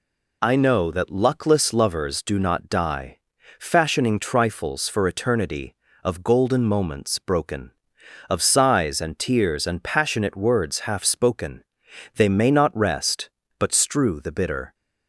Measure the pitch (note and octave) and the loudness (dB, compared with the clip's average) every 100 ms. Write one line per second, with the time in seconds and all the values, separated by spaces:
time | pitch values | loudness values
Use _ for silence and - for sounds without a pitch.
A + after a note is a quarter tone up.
0 | _ _ _ _ A2+ C3+ C3+ A2+ E2+ E2+ | _ _ _ _ 2 4 4 4 2 -2
1 | F2+ F#2+ A#2 D3+ D#3 D3+ - A2+ A2 E2 | -2 2 0 2 2 2 4 2 2 0
2 | C#2+ C#2 - G2+ F#2 F2 - F#2+ E2 C#2 | -6 -6 -2 0 0 -2 -2 -2 0 -4
3 | C2+ - _ _ - - - E3+ D#3 - | -8 -18 _ _ -20 -18 0 2 2 0
4 | A#2+ G#2 - B2 A2+ - D#2+ C2+ - G#2+ | 0 0 0 0 0 -2 -8 -6 -4 0
5 | F#2 - - A#2 E2+ D2+ C2 _ _ _ | -2 -2 -2 -2 -2 -6 -8 _ _ _
6 | - F2 F2+ A#2+ B2+ B2+ A2+ G#2 F2+ C#2 | -6 -4 2 2 4 2 2 2 0 -4
7 | - - - F2 - D2+ A#1+ _ _ _ | -8 -8 -2 -2 -2 -10 -12 _ _ _
8 | - - - F#2 - C#3+ C3+ G#2 D2+ C2+ | -20 -20 -6 -2 2 4 4 2 0 -4
9 | D#2+ - - B2 F#2+ D2 F2 F2 - D#3 | -6 -6 -2 2 2 0 -4 -6 -2 -2
10 | D3 A#2 G2+ F#2 G#2+ A#2+ D#2 - - G2+ | -2 -2 -2 -2 0 0 -2 -6 -6 -4
11 | - - A#2+ A2+ D#2 C2 _ _ _ - | -4 0 0 0 -10 -12 _ _ _ -20
12 | - - G#2 G2 A#2+ D3 D3 A2 G2+ C#2 | -18 0 2 4 4 4 2 0 -2 -2
13 | - - - _ _ _ G2+ - - D3 | -4 -6 -10 _ _ _ -2 0 -2 0
14 | B2+ D2+ F2 D#2 F2 C#2 C2 _ _ _ | 0 -2 -6 -4 -4 -4 -8 _ _ _